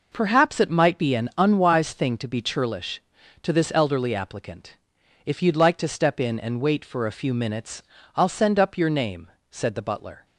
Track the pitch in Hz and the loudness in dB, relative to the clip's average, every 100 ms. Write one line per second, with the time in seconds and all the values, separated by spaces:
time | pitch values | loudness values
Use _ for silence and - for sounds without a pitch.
0 | _ - 202 247 302 - 208 170 170 170 | _ -4 2 4 2 2 2 4 4 4
1 | 147 120 120 - 196 202 180 160 156 - | 0 0 -2 2 2 4 4 4 0 -2
2 | 139 117 120 123 - - 123 98 - - | -2 -2 -4 -6 -4 -4 -4 -4 -10 -12
3 | _ _ - _ - 160 156 160 151 139 | _ _ -20 _ 0 0 2 2 2 0
4 | 123 104 95 101 - 85 - _ _ _ | -2 -4 -6 -12 -14 -18 -20 _ _ _
5 | _ _ - 143 180 151 165 175 160 - | _ _ -8 0 0 4 2 2 -6 0
6 | 151 - 123 113 113 120 147 147 - 127 | -2 0 -4 -4 -6 -2 -2 -2 -6 -6
7 | 110 - 139 120 117 110 - - _ - | -6 -4 -4 -2 -4 -6 -10 -18 _ -20
8 | _ - 180 - 214 202 196 - 160 151 | _ 0 0 2 0 2 0 0 0 0
9 | 113 87 82 _ _ - 120 101 104 104 | -2 -8 -18 _ _ -6 -4 -4 -6 -6
10 | 95 82 _ | -8 -18 _